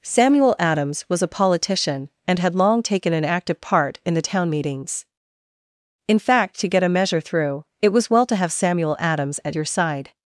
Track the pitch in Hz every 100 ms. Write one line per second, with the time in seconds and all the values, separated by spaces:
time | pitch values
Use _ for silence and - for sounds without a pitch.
0 | - - 254 285 269 - 170 151 143 147
1 | - 175 175 - 190 170 - 190 - 135
2 | 139 _ - 180 180 180 196 233 226 196
3 | 175 160 151 185 - 165 - 180 139 -
4 | - 165 - 190 175 151 147 135 135 -
5 | - _ _ _ _ _ _ _ _ _
6 | - 214 - 254 190 - 190 185 180 180
7 | 190 165 - 170 147 139 - _ 208 220
8 | 220 233 247 208 180 - 185 175 156 151
9 | 170 151 139 147 151 156 151 - 165 143
10 | 139 _ _